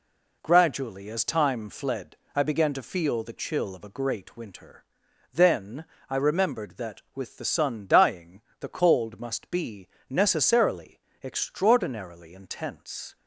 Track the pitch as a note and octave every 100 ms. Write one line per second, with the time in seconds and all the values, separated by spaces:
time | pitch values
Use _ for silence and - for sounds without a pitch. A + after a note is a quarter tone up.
0 | _ _ _ _ - F3 E3+ C3 B2 F#2+
1 | G2+ A2+ - E3 C#3+ B2 G#2+ - C#3 A2
2 | E2 - _ - C#3 D3 D#3 C3+ - F#3
3 | D#3 A#2+ A2 - - D3+ G#2+ F#2 G#2 G2+
4 | C3+ A2 - - A2 - D#2+ C2+ _ _
5 | _ _ _ C#3 F3+ B2+ G2 C3 D#3+ _
6 | _ C3+ C#3+ E3 F#3 A2+ G2+ F#2+ A2+ G2+
7 | _ - B2 - A#2+ - C#3+ A2+ G2 E3+
8 | F3 F2+ E2+ F#2+ _ _ C#3+ - F3 C#3
9 | A2+ G2+ A#2 - - F3+ C#3+ G#2 F2+ _
10 | _ C#3 G3+ D#3+ - A#3+ F3 F#2 E2 _
11 | _ _ C3 - - - G3+ A#3+ D#3+ A#2
12 | F2+ E2+ E2 F#2 F#2+ - D#3 E2 - -
13 | - _